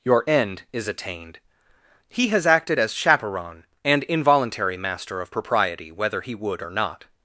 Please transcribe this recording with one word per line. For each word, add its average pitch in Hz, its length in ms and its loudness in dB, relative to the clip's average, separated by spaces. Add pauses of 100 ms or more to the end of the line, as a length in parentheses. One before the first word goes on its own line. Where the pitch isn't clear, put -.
Your 123 220 6
end 117 460 2
is 110 160 -4
attained. 87 520 -10 (720)
He 240 200 0
has 196 180 2
acted 160 320 4
as 110 160 0
chaperon, 92 680 0 (200)
and 143 200 2
involuntary 131 720 2
master 92 440 -6
of 87 100 -10
propriety 92 600 -2
whether 101 280 -4
he 117 160 -10
would 101 260 -6
or 85 100 -10
not. 95 340 -4 (180)